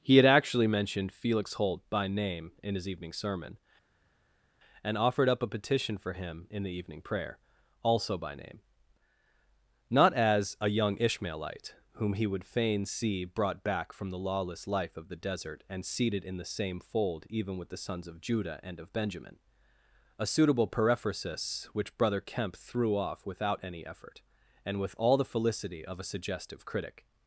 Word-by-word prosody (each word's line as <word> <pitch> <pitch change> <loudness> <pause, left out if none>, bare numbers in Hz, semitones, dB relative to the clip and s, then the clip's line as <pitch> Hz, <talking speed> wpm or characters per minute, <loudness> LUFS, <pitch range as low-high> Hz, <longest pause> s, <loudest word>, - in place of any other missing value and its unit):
He 135 0 +9
had 135 - +13
actually 135 -4 +8
mentioned 100 -2 0
Felix 110 0 0
Holt 100 -4 -1
by 105 -2 +1
name 95 -4 -3
in 100 -1 -3
his 95 0 -5
evening 85 -3 -7
sermon, 100 -5 -5 1.3
and 105 0 -1
offered 125 +4 +5
up 125 0 +3
a 120 - +1
petition 110 +1 -1
for 95 -1 -6
him 85 -2 -9
in 105 -1 -5
the 95 - -4
evening 90 -4 -9
prayer, - - -4 0.4
also 115 -3 +3
by 75 -4 -7
name 65 - -16 1.3
not - - +9
as 105 -3 +4
"a 105 - +2
young 105 -1 +2
Ishmaelite, 85 -9 -2 0.2
whom 105 -2 -1
he 110 +3 0
would 95 -3 -2
fain 105 -2 +1
see 95 -3 -1
brought 90 - -1
back - - -1
from 95 - -7
the 90 - -6
lawless 95 -2 -3
life 95 -5 -2
of 80 0 -11
the - - -9
desert, - - -6
and 95 -1 -7
seated 115 -6 0
in 95 0 -7
the 85 - -8
same 95 -4 -3
fold 90 -7 -2
even 100 -4 -3
with 85 - -10
the - - -9
sons 90 -3 -7
of 85 -1 -14
Judah 110 +1 -2
and 90 -3 -11
of 85 +5 -16
Benjamin," 105 -5 -4 0.8
a - - -1
suitable 145 -8 +5
periphrasis 120 +1 0
which 105 - -4
Brother 105 -4 +3
Kemp 105 -4 -4
threw 115 -4 0
off 100 - -3
without 100 +1 -2
any 85 -4 -9
effort, - - -15 0.4
and 100 0 -2
with 95 0 -4
all 120 +4 +6
the 135 -1 0
felicity 110 -7 -1
of 95 0 -8
a 95 - -7
suggestive - - -6
critic. - - -6
100 Hz, 175 wpm, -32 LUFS, 90-110 Hz, 1.3 s, had